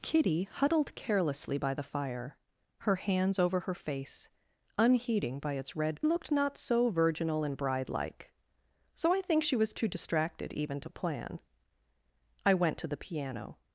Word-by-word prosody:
Kitty 185 - +3
huddled 290 +9 +1
carelessly 155 - 0
by 135 -1 0
the 145 - -4
fire, 135 -2 -5 0.4
her 200 -3 +3
hands 190 0 +1
over 180 0 +3
her 185 0 -3
face, 140 -4 -7 0.5
unheeding 225 - +3
by 145 0 -3
its 135 0 -5
red 155 -1 -1
looked 330 +1 +1
not 285 -1 +2
so 240 0 +3
virginal 165 -3 +2
and 140 -2 -2
bride 130 -2 -1
like; - - -5 0.6
so 335 0 +3
I 385 - +2
think 325 -4 +2
she 300 -3 +3
was 220 -2 +2
too 225 - 0
distracted 160 -3 -2
even 150 -1 -3
to - - -9
plan. - - -5 1.1
I 195 - +8
went 175 -4 +2
to - - 0
the 145 -1 -4
piano. 135 -7 -7
170 Hz, 160 wpm, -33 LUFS, 145-235 Hz, 1.1 s, I